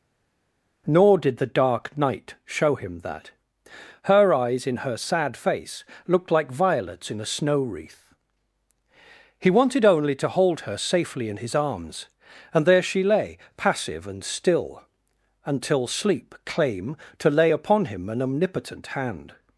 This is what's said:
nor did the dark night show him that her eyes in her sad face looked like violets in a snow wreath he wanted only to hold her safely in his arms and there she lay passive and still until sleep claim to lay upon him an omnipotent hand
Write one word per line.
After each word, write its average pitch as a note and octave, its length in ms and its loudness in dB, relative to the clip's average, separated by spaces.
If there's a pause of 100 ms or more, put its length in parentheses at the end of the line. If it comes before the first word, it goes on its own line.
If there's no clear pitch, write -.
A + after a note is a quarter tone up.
(880)
nor F#3 320 6
did C3+ 200 0
the C3+ 80 -2
dark B2+ 500 0
night C3+ 380 -2 (100)
show D3+ 300 0
him F2 260 -10
that D#2 300 -12 (720)
her G3 320 6
eyes B2 320 -2
in B2+ 100 -2
her A#2 220 -6
sad D3+ 360 -4
face - 480 -6 (240)
looked F3 240 0
like D#3 200 2
violets B2+ 580 -2
in A2 100 -6
a G#2+ 60 -8
snow D3 380 -2
wreath E2+ 500 -12 (1300)
he F#3+ 100 4
wanted B3 340 4
only D3+ 340 4
to C#3+ 120 -2
hold F3 320 2
her G2+ 160 -8
safely C#3+ 520 -2
in G2+ 100 -8
his A2+ 160 -8
arms A2 520 -4 (460)
and D#3+ 140 4
there F#3 160 6
she F#3+ 200 -2
lay E3+ 360 0 (180)
passive F#2 500 -4
and G2 160 -12
still A2 600 -2 (640)
until C#3 400 -2
sleep - 480 -4 (100)
claim B2+ 520 -4 (200)
to D#3 140 2
lay D#3+ 200 4
upon F3+ 360 2
him G2 240 -10
an A#2+ 120 -4
omnipotent C#3+ 680 -4
hand G2+ 460 -8 (240)